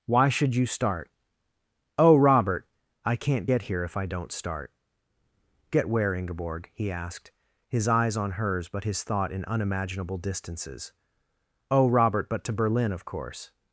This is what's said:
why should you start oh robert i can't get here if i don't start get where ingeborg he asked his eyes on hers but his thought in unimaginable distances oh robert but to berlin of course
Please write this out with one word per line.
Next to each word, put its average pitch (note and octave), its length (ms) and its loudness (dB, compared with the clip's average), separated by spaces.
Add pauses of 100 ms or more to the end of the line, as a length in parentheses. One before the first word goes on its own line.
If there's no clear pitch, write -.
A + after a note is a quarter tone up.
why B2 240 4
should C3 260 0
you B2 100 4
start G2 460 -4 (840)
oh D#3+ 180 10
robert C3+ 520 4 (380)
i A#2 100 0
can't A2+ 320 -2
get B2 180 0
here F2 220 -4
if F2 120 -8
i F#2+ 100 -4
don't F2 260 -8
start D#2 400 -8 (1000)
get D3 180 0
where G#2+ 260 0
ingeborg E2+ 580 -6
he G#2 180 -4
asked F2 400 -10 (380)
his A2 180 -2
eyes A#2 300 2
on G2+ 160 -2
hers F#2 360 -4
but G2+ 160 -8
his G#2 180 -4
thought G2 280 -4
in F#2 140 -6
unimaginable F#2+ 720 -4
distances E2+ 760 -10 (760)
oh C3+ 180 6
robert A#2 400 2
but A2 160 -4
to A#2 80 -4
berlin A2 400 0
of F2+ 120 -8
course - 460 -10 (220)